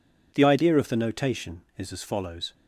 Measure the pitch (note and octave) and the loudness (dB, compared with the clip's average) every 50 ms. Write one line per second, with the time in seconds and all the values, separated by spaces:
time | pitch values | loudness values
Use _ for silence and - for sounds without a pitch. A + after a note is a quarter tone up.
0 | _ _ _ _ _ _ _ C#3+ C#3 C#3+ C#3+ C3+ D#3 E3+ D#3+ C#3+ A#2+ - B2+ A2+ | _ _ _ _ _ _ _ 4 6 6 6 4 4 4 4 4 2 2 -2 -2
1 | A#2 A2+ G#2+ - C#3 C3+ A2+ - - F2+ E2+ F2 _ _ _ - F#2+ - F#2+ F2+ | -2 -4 -4 -4 -4 -4 -4 -4 -8 -12 -14 -16 _ _ _ -12 -12 -12 -12 -14
2 | - - A2+ G2+ F#2+ F2 E2 E2+ - - _ _ _ | -8 -6 -6 -6 -6 -8 -10 -12 -14 -14 _ _ _